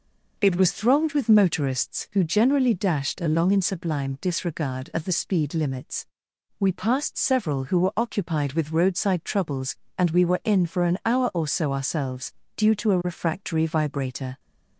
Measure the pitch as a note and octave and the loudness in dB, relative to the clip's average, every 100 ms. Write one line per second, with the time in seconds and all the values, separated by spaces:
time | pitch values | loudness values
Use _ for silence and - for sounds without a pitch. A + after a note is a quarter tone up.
0 | _ _ _ _ G3 F3 F3+ - A3 C#4+ | _ _ _ _ 0 4 0 2 2 2
1 | D#4 D4 A3+ G#3 F#3 - C#3 C3 - - | 2 0 4 6 6 2 -2 -2 -6 -8
2 | - G3 E3 G#3 B3 C#4 B3+ G3 G3 D3 | -4 -2 0 2 2 4 2 2 0 0
3 | C#3 - - D#3+ F3+ G3 - F3+ E3 D3 | -2 -4 0 2 2 2 0 -4 -2 -2
4 | C3+ C3+ F#3 - F3 - C#3+ B2+ C3 - | -2 -2 -4 -2 -6 -4 -4 -4 -4 -6
5 | F3 - - F3+ D3 D#3+ D3 C3 - - | -4 -6 -2 -2 0 -2 -2 -4 -8 -12
6 | - _ _ _ _ _ G3 F3+ G3+ C4 | -12 _ _ _ _ _ -2 0 -2 -2
7 | - - - B3+ E3 C#3 C3 F3+ F#3 - | -4 -6 0 0 0 -2 0 0 2 0
8 | A#3 - F3 D#3 C#3+ C#3+ D3+ D#3+ F#3 F3 | -2 -4 -2 -2 0 -2 0 2 2 0
9 | G3+ F3+ - G3+ F3 C3+ C3 - - - | -2 -2 -2 -2 -2 -4 -4 -10 -12 -2
10 | F3+ E3+ E3+ F3+ - G3 F3 F3+ F3 F3+ | 2 4 2 0 2 2 2 0 0 0
11 | A3 B3+ B3+ E3+ D3+ - D3+ C#3 C#3 D#3+ | 0 0 0 -2 -4 -2 -2 -2 -2 -4
12 | C3+ B2+ - - - - G#3+ G#3+ A3 F#3 | -4 -6 -10 -16 -18 0 2 2 2 0
13 | F3+ - E3+ - - D#3+ D#3+ D#3+ D3+ C#3+ | 0 -2 -4 -4 -2 0 2 0 0 -2
14 | C3 - C3 C3 _ _ _ | -4 -4 -8 -8 _ _ _